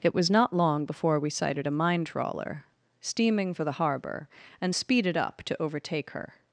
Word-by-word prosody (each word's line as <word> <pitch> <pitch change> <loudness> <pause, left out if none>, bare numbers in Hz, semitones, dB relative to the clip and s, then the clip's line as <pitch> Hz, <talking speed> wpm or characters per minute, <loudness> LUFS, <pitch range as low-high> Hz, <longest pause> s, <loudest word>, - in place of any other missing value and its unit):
It 170 - +2
was 180 0 +4
not 225 -1 +5
long 155 -4 +3
before 150 +1 +1
we 150 +1 -1
sighted 145 -1 -2
a - - 0
mine 170 +3 +2
trawler, - - -6 0.4
steaming 215 -6 +1
for 160 - -4
the 150 -2 -2
harbour, 150 0 -3 0.3
and 185 0 -1
speeded 185 -5 +2
up - - -2
to - - -4
overtake 150 -1 -4
her. - - -10
165 Hz, 185 wpm, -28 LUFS, 150-180 Hz, 0.4 s, not